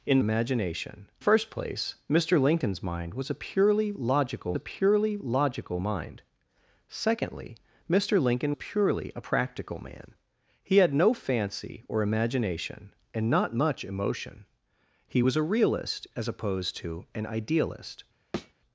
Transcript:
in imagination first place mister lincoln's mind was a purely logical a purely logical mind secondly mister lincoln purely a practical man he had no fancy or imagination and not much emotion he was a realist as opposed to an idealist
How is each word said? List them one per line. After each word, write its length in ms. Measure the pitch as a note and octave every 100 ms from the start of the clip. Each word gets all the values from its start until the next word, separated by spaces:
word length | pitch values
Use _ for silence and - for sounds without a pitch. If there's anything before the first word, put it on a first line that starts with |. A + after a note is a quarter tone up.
in 140 | - C3+
imagination 920 | G#2+ A2 A#2+ B2 F#2 - - - G2 _
first 260 | - A3 -
place 460 | - - - - - -
mister 320 | D#3 - E3
lincoln's 440 | C3+ E3 A2+ F2
mind 320 | F2+ E2+ E2+
was 160 | A#2 C3+
a 140 | E3+
purely 480 | - F#3+ G3+ G#3 G#3+
logical 640 | G3+ A#2 C#3 C3+ - F#2
a 140 | F2+ -
purely 480 | - G3 G#3 G#3+ G#3
logical 600 | C3+ B2+ C#3+ C3+ - -
mind 440 | G2 G2 D#2 - _ _ _ _ _ _ _
secondly 680 | - A3 A3+ G2 - - - _ _ -
mister 300 | F3 - G3
lincoln 360 | B2+ B2 D3
purely 580 | C#3+ - G#3 G3 F#2+ -
a 60 | -
practical 580 | - B2+ B2 - - E2
man 360 | C2+ - - _ _ _ _ _
he 140 | _ G3
had 180 | F3
no 180 | C#3 F#3+
fancy 680 | A#3+ - A#2+ G2+ - - - -
or 140 | A2
imagination 920 | G#2 A2 A#2 C3 G#2+ E2+ - - G2 _ _
and 160 | A2+ A2
not 240 | D#3+ -
much 320 | A2+ D3+ -
emotion 600 | F#2 G2 A2 - - - - _ _ _ _ _
he 160 | _ B2
was 160 | B2+ C3+
a 60 |
realist 680 | D#3 A3 F#3+ G#2 - - - -
as 100 | A2+
opposed 480 | - G#2 F#2+ F2+ -
to 260 | F2 E2 -
an 120 | G#2+ G#2+
idealist 800 | A2 G#2+ D#3+ G2 - - - - _ _ - - _ _